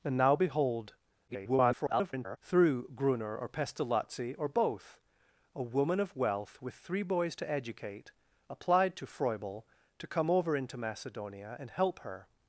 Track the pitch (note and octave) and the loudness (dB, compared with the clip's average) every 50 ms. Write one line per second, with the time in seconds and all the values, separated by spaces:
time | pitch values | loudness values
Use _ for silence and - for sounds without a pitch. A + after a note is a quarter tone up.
0 | _ D3+ C3 B2+ C3 C3+ C#3+ D3 F#3 D#3 - D3+ C#3+ B2+ A#2 A#2 A2 - - _ | _ -2 2 4 6 6 6 4 2 0 2 0 0 0 0 -4 -8 -12 -20 _
1 | _ _ _ _ _ _ - G3 G3 F#3+ B2+ C3+ B2 A#2+ B2 - - C#3 - - | _ _ _ _ _ _ -10 -8 -2 2 4 6 6 4 4 0 -2 -2 0 0
2 | G3 - - C3 A#2+ F#2+ G#2+ _ _ - F3+ F3+ F3+ D#3+ C3+ A#2+ - - C3 A2 | -2 -2 -4 -8 -6 -8 -10 _ _ 2 6 6 6 6 4 0 -4 -8 -6 0
3 | C3+ C#3 C3 A#2 A2 G#2+ G#2+ A#2 B2 A2+ - D3+ C#3+ - - - C#3+ A#2 A#2+ A2 | 2 2 2 2 -2 -4 -4 -6 -6 -6 -4 -4 -4 -4 -2 -4 0 2 2 0
4 | - - - - B2 A#2+ C#3 - D#3 C#3 - A3+ A3+ D#3 A2+ G2 - - - _ | 0 -2 -6 -6 -6 -6 -4 -4 -4 0 2 2 2 2 0 -4 -10 -20 -20 _
5 | _ _ _ _ _ _ _ _ _ _ _ C#3+ B2+ A#2+ A#2 C3+ C#3+ D#3 F3+ G3 | _ _ _ _ _ _ _ _ _ _ _ -8 -6 0 2 2 2 2 2 0
6 | G3+ - - C3 B2+ A2 G2+ G2+ G#2 - - - C3 B2 - - - - F3 G3+ | 0 -2 -2 0 0 2 2 0 -4 -8 -12 -12 -12 -12 -12 -12 -8 -4 -4 -4
7 | G#3 F3+ F#3+ F3 F3 E3+ - - - D#3 D3+ C#3+ A#2+ A#2 G#2+ - - G#2 G2+ G#2+ | -2 0 0 0 0 -2 -4 -6 -4 -4 -4 -4 -4 -6 -10 -8 -10 -10 -10 -12
8 | - - _ _ _ _ _ _ _ _ B2+ _ - - F3 F3+ F#3+ F#3+ F#3 - | -16 -18 _ _ _ _ _ _ _ _ -14 _ 2 4 4 4 4 2 0 -6
9 | D3+ - - - D3 B2 A2+ G2+ G#2 G2 G2 A2 - _ _ _ _ _ _ _ | -12 -12 -4 -2 0 0 0 -2 -6 -8 -8 -10 -12 _ _ _ _ _ _ _
10 | - - - E3+ D#3+ D#3+ F3+ F#3 E3+ E3 D3 C#3 C3 B2 - B2 A#2 A2 G#2+ - | -14 -4 -2 0 2 4 2 2 2 2 0 0 -2 -4 -6 -6 -6 -6 -6 -6
11 | - B2+ G2+ A2+ G#2 G2+ G2 G2 G2+ G#2+ A#2+ - C#3+ A#2+ - - F#3+ F#3 F3 - | -12 -12 -10 -8 -10 -10 -10 -12 -12 -12 -12 -12 -12 -10 -2 0 0 0 -2 -6
12 | - A2 F#2+ F#2+ F#2 _ _ _ _ | -12 -12 -12 -12 -14 _ _ _ _